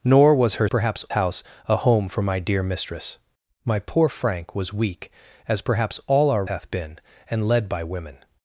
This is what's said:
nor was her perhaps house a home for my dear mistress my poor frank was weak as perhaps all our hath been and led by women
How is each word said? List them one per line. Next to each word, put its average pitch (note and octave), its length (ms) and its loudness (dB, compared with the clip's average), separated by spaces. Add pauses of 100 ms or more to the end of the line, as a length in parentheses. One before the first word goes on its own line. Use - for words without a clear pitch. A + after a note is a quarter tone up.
nor C#3+ 320 6
was B2 200 2
her G#2+ 140 2
perhaps G#2+ 460 -2
house F#2+ 340 -2 (240)
a G#2+ 100 2
home A2 300 2
for G2+ 140 -4
my F#2+ 180 -2
dear F#2+ 240 0
mistress F2 540 -6 (480)
my A2 120 0
poor D#3+ 300 2
frank F#2 480 -4
was F#2+ 160 -4
weak G#2 400 -4 (340)
as A2 140 0
perhaps A2 460 -2
all C#3+ 240 2
our G#2 160 0
hath F#2 240 -8
been E2 300 -8 (320)
and A2 160 -2
led A2+ 200 0
by F2 160 -4
women E2 340 -8 (280)